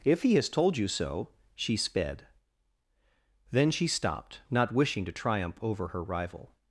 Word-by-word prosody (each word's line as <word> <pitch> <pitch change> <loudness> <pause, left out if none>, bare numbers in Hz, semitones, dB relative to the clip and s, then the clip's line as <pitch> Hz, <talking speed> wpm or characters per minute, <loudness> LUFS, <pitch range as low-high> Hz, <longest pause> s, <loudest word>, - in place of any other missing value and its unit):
"If 170 - +4
he 250 -6 +6
has - - +4
told 175 +4 +3
you 100 - 0
so," 85 -6 -3 0.3
she - - -1
sped - - -2 1.2
then 135 +5 +5
she 160 +2 +1
stopped, - - -2
not 120 -1 +2
wishing 135 -7 +2
to 85 - -7
triumph 95 -4 -2
over 110 -5 -3
her 90 - -6
rival. 85 0 -7
110 Hz, 160 wpm, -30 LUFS, -, 1.2 s, he